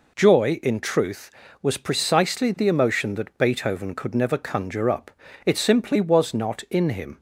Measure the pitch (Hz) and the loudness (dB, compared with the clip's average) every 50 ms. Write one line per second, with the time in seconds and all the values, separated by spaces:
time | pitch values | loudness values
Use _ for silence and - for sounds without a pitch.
0 | _ _ _ - 185 208 190 131 107 123 165 - - 127 113 107 - - - - | _ _ _ 4 6 6 8 6 4 0 -2 0 0 -2 -2 0 -4 -2 0 0
1 | 104 87 101 - - - _ - - - - _ - 143 131 - _ - - - | 0 0 -4 -10 -14 -20 _ -20 -20 -20 -20 _ -2 -2 -2 -2 _ -4 -4 -2
2 | - - 170 160 180 - - - 262 240 196 - 214 202 175 147 127 117 - - | 0 2 2 2 2 2 -2 -2 -2 -2 0 0 0 2 4 4 2 2 2 -2
3 | - 107 101 104 107 - _ _ 127 123 123 - - 113 95 90 101 95 90 - | -4 -4 -4 -6 -8 -10 _ _ 0 0 0 0 -2 -4 -4 -4 -6 -8 -8 -6
4 | - - 101 120 123 123 151 139 - - - 113 92 92 92 107 110 120 107 - | -8 -4 -2 0 0 0 -2 -6 -6 -6 -6 -6 -6 -4 -4 -2 -2 -2 -2 -2
5 | _ - _ _ - - - - - - 160 - - - 220 247 - - 285 214 | _ -18 _ _ -20 -20 -20 -4 -2 -2 -2 0 2 2 2 2 2 0 -2 -2
6 | 185 165 170 165 160 - - 110 110 107 113 - - _ - 180 180 156 117 98 | 2 4 4 2 2 2 -4 -4 -4 -4 -6 -8 -10 _ -2 0 0 0 -2 -4
7 | 78 69 67 _ | -8 -10 -12 _